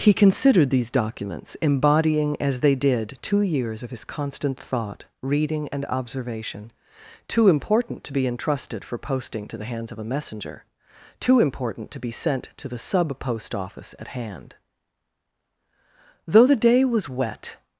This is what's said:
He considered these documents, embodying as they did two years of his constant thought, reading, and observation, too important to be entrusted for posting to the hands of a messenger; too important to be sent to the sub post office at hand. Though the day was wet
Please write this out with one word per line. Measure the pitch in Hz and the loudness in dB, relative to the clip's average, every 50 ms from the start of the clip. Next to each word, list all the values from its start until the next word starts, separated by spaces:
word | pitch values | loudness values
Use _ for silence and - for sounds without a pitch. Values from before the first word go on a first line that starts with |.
He | - 214 190 | 6 6 6
considered | - 208 196 185 - - 269 240 190 147 127 | 8 6 6 6 6 4 6 6 6 4 4
these | 131 127 120 - | 4 0 0 2
documents, | - 127 110 107 - - 107 101 85 - - - - | 0 0 0 0 -4 -6 -6 -6 -6 -8 -8 -12 -8
embodying | - - 147 143 131 135 147 147 156 151 156 156 151 151 147 147 - | -2 0 0 2 4 4 4 4 4 2 2 0 0 0 -2 -2 -2
as | 143 139 131 123 | -2 -2 -2 2
they | 139 143 139 | 2 2 2
did | 131 131 139 127 113 110 104 - - | 4 2 2 2 2 -2 -6 -8 -12
two | - - 202 202 | -4 0 0 2
years | 208 190 165 135 120 113 110 110 127 | 2 2 0 0 -2 -2 -4 -6 -8
of | 113 | -10
his | - 113 - | -10 -10 -12
constant | - - - 143 143 - - - 139 131 | -10 -6 -4 -4 -4 -4 -4 -4 -4 -4
thought, | - - - - 120 113 101 104 - - _ _ _ | -4 -6 -4 -2 -2 -2 -4 -8 -12 -16 _ _ _
reading, | - 135 143 147 156 143 156 151 151 - - | -4 -2 0 0 0 -2 -2 -4 -4 -6 -6
and | 139 139 | -6 -4
observation, | - - 131 127 120 - 135 120 120 113 110 110 - - 107 104 120 _ _ _ _ _ - - - - _ _ | -4 -4 -4 -4 -6 -8 -8 -6 -6 -8 -6 -8 -8 -10 -10 -12 -14 _ _ _ _ _ -20 -20 -20 -20 _ _
too | - - 233 226 202 | -2 2 4 6 6
important | 160 143 - - 208 233 247 - 127 - - | 6 4 2 2 0 0 0 -2 -8 -10 -10
to | - 135 | -4 -2
be | 139 131 | 0 0
entrusted | 127 120 117 - 151 147 139 - - 123 101 - | 0 -2 -2 -2 -2 -2 -2 -4 -8 -8 -10 -6
for | - 123 | -8 -8
posting | 110 - - 135 131 - - - 110 104 107 | -8 -4 -4 -4 -4 -4 -6 -8 -8 -8 -8
to | - | -8
the | 101 107 | -8 -6
hands | 117 123 117 113 110 | -6 -6 -6 -6 -8
of | 113 | -8
a | 104 107 | -8 -6
messenger; | 110 127 147 147 - 117 107 92 78 76 - _ _ _ _ _ _ - - - - _ | -4 -4 -4 -6 -6 -8 -8 -8 -10 -12 -14 _ _ _ _ _ _ -20 -20 -20 -20 _
too | _ - - 262 254 | _ 2 4 4 4
important | 185 - - - 127 117 - - 110 - | 4 2 0 -2 -4 -4 -4 -6 -10 -10
to | - 127 | -8 -8
be | 127 117 | -6 -6
sent | 117 - - 160 139 127 - - _ | -6 -2 -2 0 0 0 -4 -8 _
to | - - | -12 -10
the | 123 123 | -8 -8
sub | 117 - - - 180 175 147 135 | -8 -6 0 0 0 0 0 -4
post | _ - 135 117 113 - - - | _ -4 -4 -4 -4 -4 -6 -6
office | 104 92 90 - - - - - | -6 -6 -6 -10 -14 -14 -14 -14
at | - - - | -14 -14 -10
hand. | - 123 117 110 95 71 60 - - _ _ _ _ _ _ _ _ _ _ _ _ _ _ _ _ _ _ _ _ _ _ _ _ _ _ _ _ _ _ - _ _ _ | -8 -8 -8 -6 -10 -10 -14 -18 -20 _ _ _ _ _ _ _ _ _ _ _ _ _ _ _ _ _ _ _ _ _ _ _ _ _ _ _ _ _ _ -20 _ _ _
Though | - 160 220 247 | 6 8 8 8
the | 254 285 | 8 6
day | 214 240 233 240 254 269 | 6 6 4 6 6 4
was | 254 233 214 - | 4 2 0 -2
wet | 139 127 123 127 110 - - - - - _ _ _ _ | -2 -2 -2 -2 -2 -4 -8 -12 -14 -14 _ _ _ _